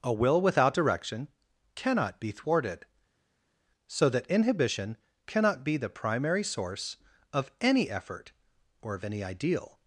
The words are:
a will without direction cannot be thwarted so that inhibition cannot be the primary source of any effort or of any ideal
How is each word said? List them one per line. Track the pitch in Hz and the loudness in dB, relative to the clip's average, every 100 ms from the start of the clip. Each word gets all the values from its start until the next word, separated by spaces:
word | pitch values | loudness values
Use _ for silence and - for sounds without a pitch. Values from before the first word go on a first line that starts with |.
a | 123 | -2
will | 107 123 165 | 2 4 4
without | 190 151 131 | 4 4 4
direction | 175 143 87 - 110 - _ _ _ _ | 4 2 0 -4 -10 -10 _ _ _ _
cannot | - 254 240 104 - | -6 -2 0 -2 -4
be | 110 | -8
thwarted | - 151 165 117 82 - _ _ _ _ _ _ _ _ _ _ | -6 0 0 0 -8 -14 _ _ _ _ _ _ _ _ _ _
so | - 143 | 2 2
that | 123 - | 2 0
inhibition | 190 226 208 120 - 101 113 _ _ | 2 2 2 0 0 -6 -10 _ _
cannot | - 214 214 131 | -4 2 2 0
be | 135 151 | -4 -2
the | 113 | -4
primary | - 110 117 147 185 | -4 -2 0 0 -2
source | 202 - 90 98 - - _ _ _ | -2 -6 -6 -6 -10 -12 _ _ _
of | 143 135 _ | -4 -4 _
any | 240 269 180 | 2 4 2
effort | 98 - - - _ _ _ _ _ | -4 -6 -14 -14 _ _ _ _ _
or | 110 98 | -8 -6
of | |
any | 104 104 | -6 -6
ideal | 95 92 151 156 - _ | -6 -4 -2 -2 -4 _